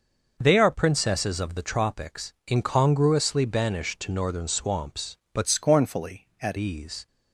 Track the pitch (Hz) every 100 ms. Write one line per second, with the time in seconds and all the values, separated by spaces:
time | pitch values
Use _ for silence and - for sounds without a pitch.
0 | _ _ _ _ 131 202 208 - 160 147
1 | 113 95 104 87 85 85 - 120 110 -
2 | 78 - - _ - 123 - 131 139 143
3 | 147 151 - 143 123 110 113 92 - -
4 | - 92 92 90 82 - 104 92 73 -
5 | - - _ - 107 - - 151 123 98
6 | 82 92 _ _ 110 98 104 78 80 -
7 | - _ _